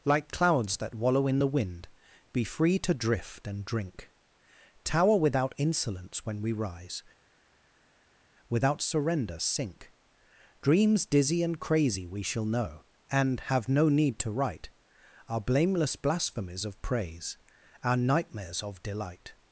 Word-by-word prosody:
Like 145 0 +2
clouds 135 - +3
that 110 +2 -7
wallow 130 +4 +3
in 135 +1 +2
the 140 - +4
wind 105 -12 -2 0.4
Be 125 - +1
free 165 - +2
to 180 -2 +1
drift 115 - -3
and 100 -1 -7
drink; 100 -4 -6 0.7
Tower 185 +7 +5
without 135 -5 +2
insolence 120 - -1
when 105 -2 -6
we 115 +2 -2
rise, 90 -5 -6 1.5
Without 135 +5 +2
surrender 145 - 0
sink: - - -2 0.7
Dreams 205 +7 +5
dizzy 145 +4 +4
and 170 -2 -1
crazy 135 - +2
we 100 +3 -7
shall 110 +4 -2
know 110 -9 -3 0.2
And 135 -3 +2
have 130 -3 -1
no 150 +4 +5
need 145 -5 +3
to 110 - -1
write 135 +3 -3 0.6
Our 115 0 -2
blameless 155 - +2
blasphemies 110 - -2
of 105 0 -10
praise, 90 - -4 0.5
Our 125 0 +3
nightmares 125 - 0
of 100 -3 -10
delight. 100 -4 -8
125 Hz, 135 wpm, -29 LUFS, 105-150 Hz, 1.5 s, Tower